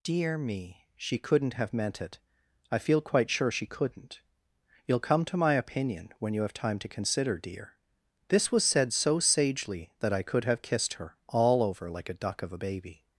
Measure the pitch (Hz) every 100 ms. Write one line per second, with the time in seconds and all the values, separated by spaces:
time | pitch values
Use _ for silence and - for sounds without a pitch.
0 | - 170 165 160 131 98 90 - _ _
1 | - 123 - 147 135 - 110 120 107 -
2 | 87 - _ _ _ _ _ 117 - 156
3 | - 135 117 - 127 - 107 - 135 -
4 | - - _ _ _ _ _ _ - 123
5 | - 156 165 180 160 143 - 131 135 87
6 | 87 - 107 107 104 - 113 104 101 -
7 | 104 - 131 90 90 95 104 _ _ _
8 | _ _ _ 202 - 233 - 147 127 -
9 | 151 160 - - 139 135 - 90 85 _
10 | 110 98 92 123 120 117 - 117 - -
11 | 82 _ - 117 120 127 107 92 87 85
12 | 85 87 101 87 87 90 98 95 90 80
13 | _